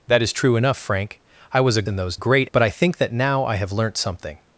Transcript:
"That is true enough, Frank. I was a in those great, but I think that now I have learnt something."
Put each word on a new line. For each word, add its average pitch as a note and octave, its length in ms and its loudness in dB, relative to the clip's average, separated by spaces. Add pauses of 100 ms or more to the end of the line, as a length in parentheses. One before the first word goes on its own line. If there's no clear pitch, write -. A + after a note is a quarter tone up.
"That A#2+ 160 4
is G#2+ 100 -2
true B2+ 220 2
enough, B2+ 240 0
Frank. G2+ 420 -4 (300)
I C3 100 2
was B2 160 4
a A2 80 0
in G#2 100 -4
those F#2 200 -4
great, C3 360 0
but A#2 120 4
I G#2+ 80 2
think F3 260 0
that A#2+ 160 -2
now C3+ 320 0
I A2+ 100 -2
have F#2+ 160 -4
learnt G#2+ 260 -2
something." E2 420 -8 (180)